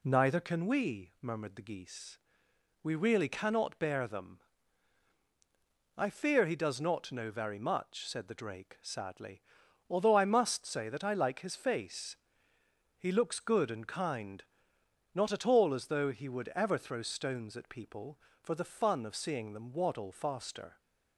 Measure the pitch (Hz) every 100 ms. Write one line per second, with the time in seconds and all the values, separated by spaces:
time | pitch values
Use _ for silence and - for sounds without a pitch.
0 | 135 127 135 170 - 170 180 277 208 104
1 | 90 _ 123 113 104 101 104 98 90 -
2 | - - _ _ _ _ _ _ 156 160
3 | 214 220 147 - 214 226 - - 156 139
4 | 120 104 92 - _ _ _ _ _ _
5 | _ _ _ _ _ _ _ _ _ -
6 | 202 - 294 285 170 165 156 127 160 165
7 | - 127 110 110 110 104 131 180 - -
8 | - 123 107 113 110 92 95 - - -
9 | 95 - 104 98 _ - _ _ _ 175
10 | 220 208 196 226 240 - - 135 110 135
11 | 196 202 131 127 185 - 262 185 92 -
12 | - - _ _ _ _ _ _ _ _
13 | 180 190 233 - - 220 131 113 110 170
14 | 180 127 101 98 - _ _ _ _ _
15 | _ 175 208 202 - 247 180 131 - 147
16 | 143 120 139 123 117 175 208 151 - 120
17 | 110 - 143 127 110 117 - - 101 104
18 | 120 156 _ _ - 160 - - 214 160
19 | 110 - - 139 107 107 117 139 180 -
20 | 98 - 147 127 - - 85 - _ _
21 | _